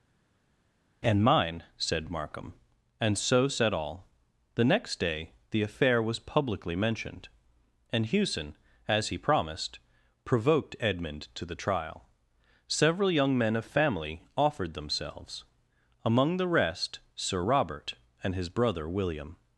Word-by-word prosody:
"And 105 -3 +4
mine," 85 -6 +4
said 80 0 -1
Markham; 75 -3 -8 0.4
and 105 -3 +1
so 130 +5 +4
said 115 -6 +2
all. 80 +2 -5 0.5
The - - +3
next - - +2
day 80 -4 -2 0.2
the 110 -1 +1
affair 120 +3 +3
was 115 0 -2
publicly 110 - -2
mentioned; 110 +2 -3 0.6
and 110 -1 +1
Hewson, 110 - 0 0.3
as 105 0 +2
he 90 - -4
promised, - - 0 0.5
provoked 135 +3 +2
Edmund 85 -9 -3
to - - -7
the - - -8
trial. - - -3 0.6
Several 165 - +4
young 135 -5 +3
men 115 -1 +2
of 115 - -3
family 95 - 0
offered 140 - +1
themselves; 75 -1 -5 0.6
among 130 +10 +4
the 185 -1 0
rest, 165 - +1 0.2
Sir - - -2
Robert, - - 0 0.3
and 95 -2 -1
his 90 -2 -4
brother 90 -6 0
William. 85 -4 -4
105 Hz, 130 wpm, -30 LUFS, 85-130 Hz, 0.6 s, And